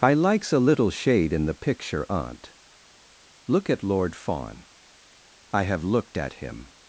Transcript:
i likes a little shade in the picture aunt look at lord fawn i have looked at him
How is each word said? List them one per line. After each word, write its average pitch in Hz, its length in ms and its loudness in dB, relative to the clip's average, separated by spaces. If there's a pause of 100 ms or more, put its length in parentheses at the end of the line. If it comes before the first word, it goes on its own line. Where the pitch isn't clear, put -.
i 135 120 6
likes 190 360 2
a 147 80 4
little 127 300 4
shade 87 420 2
in 78 140 0
the 78 80 -2
picture - 580 -6
aunt 62 420 -6 (920)
look 175 240 0
at 143 140 0
lord 95 320 0
fawn 62 500 -8 (880)
i 101 100 2
have 92 200 -2
looked 104 340 -2
at 69 180 -6
him 58 380 -14 (160)